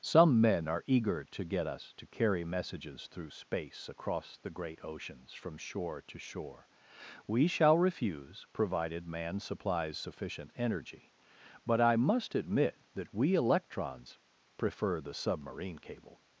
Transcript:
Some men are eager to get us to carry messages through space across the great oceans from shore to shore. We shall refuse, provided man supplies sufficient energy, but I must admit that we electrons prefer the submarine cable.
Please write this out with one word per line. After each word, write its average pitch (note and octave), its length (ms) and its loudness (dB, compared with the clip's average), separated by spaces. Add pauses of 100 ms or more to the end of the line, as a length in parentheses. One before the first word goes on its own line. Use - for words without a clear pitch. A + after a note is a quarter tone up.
Some D#3+ 380 8
men F#2+ 260 4
are E2 200 -2
eager G#2+ 360 2
to - 220 -8
get E2+ 220 -2
us C#2 300 -10
to - 100 -18
carry G2+ 360 0
messages E2+ 640 -6
through E2 220 -10
space - 580 -8
across - 540 -6
the G2 80 -10
great E2 340 -8
oceans D#2 480 -12
from D#2+ 260 -10
shore E2 500 -6
to - 100 -14
shore. D2 500 -10 (600)
We A#2+ 180 4
shall D#3+ 320 6
refuse, G2+ 760 -2
provided E2+ 560 0
man E2+ 320 -4
supplies E2+ 600 -4
sufficient E2 560 -8
energy, A2+ 580 -4 (540)
but A#2 120 4
I A#2 180 6
must F3+ 360 2
admit G#2 440 2 (180)
that F#2 180 -6
we C#3+ 220 2
electrons G#2 840 -2 (400)
prefer G2 440 0
the C#2 120 -8
submarine D#2 640 -4
cable. - 440 -16 (180)